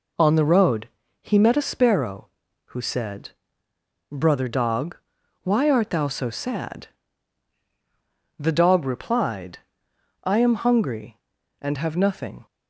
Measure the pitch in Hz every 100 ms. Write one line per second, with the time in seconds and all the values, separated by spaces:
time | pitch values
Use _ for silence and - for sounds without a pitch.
0 | _ - 156 160 147 180 175 110 - _
1 | _ _ - 208 214 247 - - 240 185
2 | 113 98 - _ _ _ _ 127 - 127
3 | 110 101 - _ _ _ _ _ _ _
4 | _ 143 160 135 127 131 117 113 165 -
5 | _ _ _ _ 180 214 302 262 214 165
6 | 143 - 123 - 254 220 - - - _
7 | _ _ _ _ _ _ _ _ _ _
8 | _ _ _ - 151 156 175 185 135 123
9 | - 240 151 101 92 87 _ _ _ _
10 | _ _ - 214 240 220 240 240 156 113
11 | 113 _ _ _ _ _ 143 143 160 165
12 | 196 185 107 117 - _